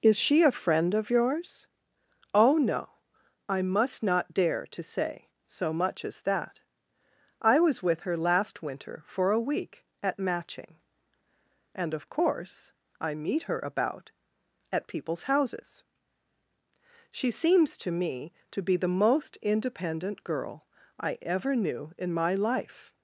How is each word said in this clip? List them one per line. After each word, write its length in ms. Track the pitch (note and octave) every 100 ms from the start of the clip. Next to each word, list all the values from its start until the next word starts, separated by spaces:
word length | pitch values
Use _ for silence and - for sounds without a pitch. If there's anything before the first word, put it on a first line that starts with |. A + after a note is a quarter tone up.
"Is 160 | A3 G#3+
she 240 | - D4
a 100 | E4
friend 440 | - - D#3+ F3
of 160 | G#3+ G#3+
yours?" 560 | A#3+ A#3+ D#4 F4 - - _ _ _ _ _ _
"Oh 240 | G#3 A#3 D#4
no; 320 | A#3+ C3+ - _ _ _ _ _ -
I 120 | F#3+
must 400 | F#3 F#3+ B3+ -
not 320 | G#3+ F3+ -
dare 320 | - E3+ A#2+ C#2+
to 140 | -
say 460 | D#3+ - D3 - _ _ -
so 260 | - E3
much 320 | D#3+ F3+ -
as 160 | A#2+ -
that. 380 | - G3 - _ _ _ _ _ _ _ _ _
I 200 | A3 C#4
was 220 | E4+ -
with 200 | F3+ E3
her 140 | F#3+ E3+
last 440 | E3+ F3 G#3+ -
winter 420 | D3+ B2+ - - -
for 240 | - F#3
a 100 | A3
week 460 | A#3 C#4+ - - _ _
at 160 | G3+ -
Matching, 580 | F#3+ F3 E3+ - - D#3+ _ _ _ _ _ _ _ _ _
and 200 | - E3+
of 160 | D#3 -
course 600 | - F4+ - F3+ - - _ _ _
I 140 | D#3+
meet 300 | D3+ D#3 D4
her 140 | - D#3
about 500 | C#3 C3+ B2 - - _ _ _ _ _ _
at 160 | F3 -
people's 360 | D#3 D3 E3+
houses. 600 | - C#4 C#4 - - - _ _ _ _ _ _ _ _ _ _ _ - _
She 200 | - B3+
seems 480 | - D#4+ F4+ D#4 -
to 120 | F#3
me 440 | E3+ F3+ B2+ D#3 _ _
to 100 | -
be 140 | F3+
the 140 | F3+ F3+
most 480 | F3+ G#3+ D4 - -
independent 840 | G#3 G#3+ B3 - F3 D#3+ F#3 G#3
girl 420 | - D3 B2 D#3 _ _ _ -
I 180 | D#3+ -
ever 340 | - F#3 C4
knew 380 | C4 F3+ A#2+ D3+ -
in 160 | F3+
my 220 | E3 E3
life. 560 | G3 G#3+ B3+ - - - _